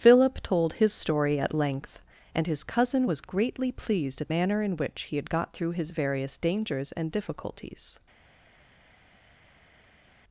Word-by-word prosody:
Philip 250 +2 +9
told 165 -4 +1
his 215 -2 +4
story 145 -2 +2
at 135 - -1
length, 145 -2 -2 0.3
and 160 0 0
his 155 -4 0
cousin 250 +2 +2
was 160 - 0
greatly 250 - -1
pleased 150 - -2
at 150 - -5
manner 185 +6 +1
in 195 -4 -1
which 150 -3 -4
he 150 - -2
had 145 - -4
got 165 +1 -1
through 170 -1 -3
his 170 -2 -4
various 140 -4 -2
dangers 170 -6 -1
and 160 -1 -4
difficulties. 210 +3 -7
165 Hz, 145 wpm, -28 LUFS, 145-210 Hz, 0.3 s, Philip